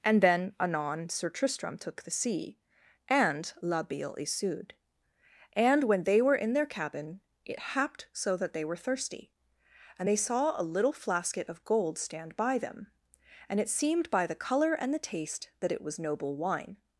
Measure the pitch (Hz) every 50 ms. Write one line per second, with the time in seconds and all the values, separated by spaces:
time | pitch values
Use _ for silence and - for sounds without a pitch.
0 | - 220 220 214 190 180 175 175 185 196 - _ 185 180 165 151 147 143 147 160
1 | 165 170 - - - 165 - - 269 269 - - - - - - - - - -
2 | - - - - - 247 220 - - - 208 _ _ _ _ _ _ _ _ _
3 | _ - 262 285 233 165 143 165 190 - - - - 175 170 160 160 - 139 143
4 | 143 139 - - 143 - - - - 190 160 - - - - _ _ _ _ _
5 | _ _ _ _ _ _ _ _ - _ _ 202 233 247 277 302 277 220 208 185
6 | 170 190 202 220 247 277 285 - - 220 247 294 302 294 - 208 156 151 - 147
7 | 151 156 175 196 _ _ _ _ _ - - - - - - 269 262 - - -
8 | - _ _ - - 208 185 180 190 165 - 160 156 156 170 175 - 254 262 262
9 | - - - - - _ _ _ _ _ _ _ _ _ _ - - - - -
10 | 185 202 208 208 - - 240 247 285 320 - - 175 165 165 185 220 277 302 -
11 | - 226 185 175 175 - - - - - 175 - _ - 220 226 190 160 160 -
12 | - - - 156 165 160 - - 220 247 262 240 - - - - 202 _ _ _
13 | _ _ _ _ _ - - - - _ 202 202 - 214 - - 294 302 330 339
14 | 330 - - 190 175 170 160 - - - 254 277 311 320 320 - - 254 285 311
15 | - - - 170 156 - - - - - _ _ - 175 - - - 151 151 -
16 | 165 151 147 - 143 139 143 143 160 190 175 147 - - 196 _ _ _ _